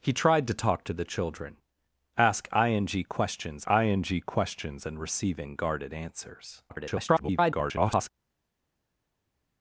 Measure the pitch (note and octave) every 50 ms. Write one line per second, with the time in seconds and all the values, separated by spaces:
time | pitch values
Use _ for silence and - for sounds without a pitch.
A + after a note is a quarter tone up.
0 | - C#3+ B2 - - E3 D#3+ D#3 C3+ G#2+ G2+ - - A2 F2 - _ - F2 E2+
1 | E2+ - - - F2+ E2 D#2+ - E2 C#2+ - _ _ _ _ _ _ _ _ _
2 | _ _ _ - A#2 A2+ G2+ - - - - G#2+ A#2 A#2+ A2+ G#2 G2+ F2 - F#2+
3 | F2 _ - - G#2+ G2+ - - - E2+ D2+ D2 - - G2+ A2 A2+ G#2+ G2 F#2+
4 | F2 - F#2+ E2+ - - - A2+ F#2+ - - - - D#2 D2 C#2+ - D#2+ D#2 D#2
5 | D#2 D2+ - - G2+ G2 E2 D#2+ D2 C#2+ C#2+ - - D#2+ D#2 C#2+ C#2 C2+ D2+ D#2+
6 | E2 E2+ _ - - - - - - - - - _ _ - - - - - F#2+
7 | - - D#3+ D#3+ - - F#2+ - F3 E3 - D#2+ D2 D2 - - F#2 G#2 - G2+
8 | - - _ _ _ _ _ _ _ _ _ _ _ _ _ _ _ _ _ _
9 | _ _ _ _ _ _ _ _ _ _ _ _